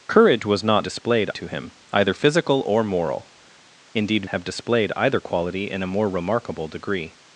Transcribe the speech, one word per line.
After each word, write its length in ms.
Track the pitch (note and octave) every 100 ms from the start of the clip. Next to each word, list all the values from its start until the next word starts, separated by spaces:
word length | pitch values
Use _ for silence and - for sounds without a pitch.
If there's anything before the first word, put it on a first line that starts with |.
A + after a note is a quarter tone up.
| -
Courage 380 | G#3+ A3+ A#2+
was 180 | G2+ G2+
not 240 | A2 G#2
displayed 480 | F2+ - - A#2 G2+
to 140 | - E2+
him, 260 | D#2+ A#1+ - -
either 200 | G2+ G2
physical 480 | - D3+ D#3+ - C#3 -
or 160 | G#2+
moral. 480 | A2 F2+ D#2+ B1 - _ - - _ _ _
Indeed 320 | A2+ G#2 G#2+ F#2+
have 180 | G2
displayed 480 | F2+ - - A#2 G2 -
either 240 | B2 A2+
quality 500 | - F2+ F2 F#2+ G2+
in 120 | F#2+
a 40 | F#2
more 220 | F#2+ G#2+
remarkable 600 | F2+ F2+ A#2 - D#2+ D#2+
degree. 480 | E2+ - F#2+ D#2 - _